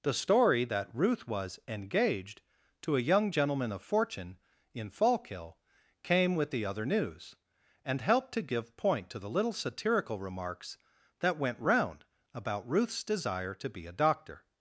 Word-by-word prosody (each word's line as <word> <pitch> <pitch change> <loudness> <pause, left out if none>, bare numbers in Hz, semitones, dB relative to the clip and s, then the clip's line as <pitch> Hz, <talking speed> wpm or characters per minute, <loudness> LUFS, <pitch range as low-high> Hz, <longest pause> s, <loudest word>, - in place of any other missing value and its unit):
The 145 -4 +1
story 200 - +5
that 100 -4 -3
Ruth 200 - +1
was 95 -4 -5
"engaged" 100 -1 -1 0.4
to 155 -3 0
a 130 - +3
young 195 - +3
gentleman 140 -7 +1
of 95 - -8
fortune 95 - -2 0.3
in 110 -4 -8
Fallkill 100 - 0 0.5
came 180 0 +4
with 150 -1 -1
the 115 -6 -2
other 105 +2 -4
news, - - -2 0.5
and 130 0 -3
helped 255 +5 +3
to 225 - -1
give 115 - -5
point 195 -2 0
to 115 - -9
the 100 0 -10
little 215 +6 +1
satirical 200 - -1
remarks 90 -2 -8 0.4
that 175 -3 +2
went 130 -4 -2
round - - +2 0.3
about 105 +3 -5
Ruth's 225 - +1
desire 100 - -3
to - - -7
be 85 -3 -12
a 85 - -12
doctor! 155 - +1
125 Hz, 160 wpm, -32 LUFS, -, 0.5 s, story